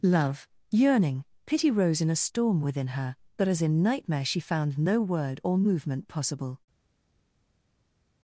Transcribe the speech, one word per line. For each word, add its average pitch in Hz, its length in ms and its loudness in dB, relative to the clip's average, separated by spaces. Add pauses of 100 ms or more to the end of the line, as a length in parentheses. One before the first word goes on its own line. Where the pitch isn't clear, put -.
Love, 156 440 2 (240)
yearning, 214 520 2 (220)
pity 311 240 0
rose 180 320 2
in 160 80 2
a 160 60 0
storm 226 440 0
within 139 280 -2
her, 131 280 -6 (220)
but 190 100 2
as 175 140 0
in 160 220 2
nightmare 180 420 -2
she - 140 -2
found 151 360 -2
no 180 240 0
word 160 440 -2
or 185 160 0
movement 170 480 -2
possible. 139 540 -6 (1700)